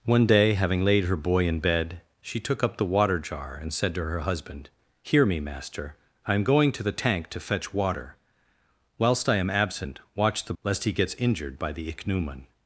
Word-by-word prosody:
One 120 Hz, 0 st, +6 dB
day, 110 Hz, -1 st, +7 dB
having 95 Hz, -2 st, +1 dB
laid 100 Hz, -1 st, +4 dB
her 95 Hz, +2 st, +1 dB
boy 90 Hz, +3 st, +1 dB
in 80 Hz, -1 st, -1 dB
bed, 85 Hz, 0 st, 0 dB, 0.2 s
she 115 Hz, -, -6 dB
took 125 Hz, +4 st, -3 dB
up 120 Hz, -, 0 dB
the 105 Hz, -, +1 dB
water 95 Hz, -1 st, +3 dB
jar, 70 Hz, -2 st, -9 dB
and 80 Hz, +2 st, -9 dB
said 85 Hz, +4 st, -1 dB
to 90 Hz, -, -3 dB
her 80 Hz, +1 st, -4 dB
husband, 90 Hz, -5 st, -6 dB, 0.3 s
"Hear 145 Hz, -2 st, +5 dB
me, 90 Hz, -5 st, 0 dB
master! 75 Hz, -2 st, -9 dB, 0.3 s
I -, -, +1 dB
am 100 Hz, 0 st, +2 dB
going 145 Hz, +4 st, +5 dB
to 115 Hz, -, -7 dB
the 105 Hz, -, 0 dB
tank 85 Hz, -4 st, -1 dB
to -, -, -8 dB
fetch -, -, -4 dB
water. 95 Hz, -2 st, -3 dB, 0.8 s
Whilst 125 Hz, +2 st, +2 dB
I -, -, +5 dB
am 95 Hz, -1 st, 0 dB
absent, 95 Hz, -8 st, -1 dB, 0.2 s
watch -, -, +1 dB
the -, -, -5 dB
lest -, -, -1 dB
he -, -, +1 dB
gets -, -, 0 dB
injured 80 Hz, -, -2 dB
by -, -, -4 dB
the 80 Hz, -1 st, -8 dB
ichneumon." 80 Hz, -6 st, -5 dB
95 Hz, 210 wpm, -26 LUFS, 80-105 Hz, 0.8 s, day